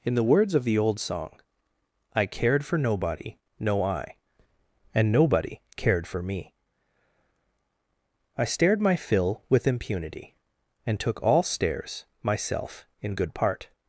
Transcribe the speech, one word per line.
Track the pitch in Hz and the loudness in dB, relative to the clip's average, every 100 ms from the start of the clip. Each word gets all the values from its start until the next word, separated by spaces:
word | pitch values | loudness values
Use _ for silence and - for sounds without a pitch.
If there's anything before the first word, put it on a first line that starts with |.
In | - | 0
the | 123 | 0
words | 113 170 214 | 4 4 4
of | 160 | 0
the | 123 107 | 2 2
old | 110 104 | 2 -2
song, | - 90 80 - _ _ _ _ _ _ _ | -6 -6 -8 -14 _ _ _ _ _ _ _
"I | 110 | -2
cared | 104 - 117 143 | -2 0 2 2
for | 143 165 | 0 -2
nobody, | 127 101 87 80 - - _ _ | 0 0 -2 -4 -10 -14 _ _
no | 107 101 | -2 0
I, | 95 87 - - _ _ _ _ _ _ _ | 0 -2 -8 -16 _ _ _ _ _ _ _
and | 113 110 | 0 4
nobody | 117 156 85 - - _ | 4 4 2 -2 -12 _
cared | - - 90 85 | -2 0 0 -2
for | 92 | -6
me." | 92 95 - _ _ _ _ _ _ _ _ _ _ _ _ _ _ _ _ _ _ - | -4 -6 -8 _ _ _ _ _ _ _ _ _ _ _ _ _ _ _ _ _ _ -6
I | 120 | -4
stared | - 170 208 | 2 2 4
my | 208 180 | 2 0
fill | - 101 90 107 _ | 2 2 2 -2 _
with | 127 139 | 2 2
impunity, | 123 - 98 80 - - _ _ _ _ _ - | -2 -4 -6 -6 -10 -16 _ _ _ _ _ -4
and | 107 | -2
took | - 107 | -2 0
all | 110 151 | 2 2
stares | - - 85 71 - - - _ | 2 -2 -2 -2 -8 -14 -16 _
myself | 107 104 - - - - _ _ | -4 -4 -2 -6 -6 -16 _ _
in | 101 98 | -8 -2
good | 85 | -4
part. | - 107 - - _ | 0 -2 -2 -12 _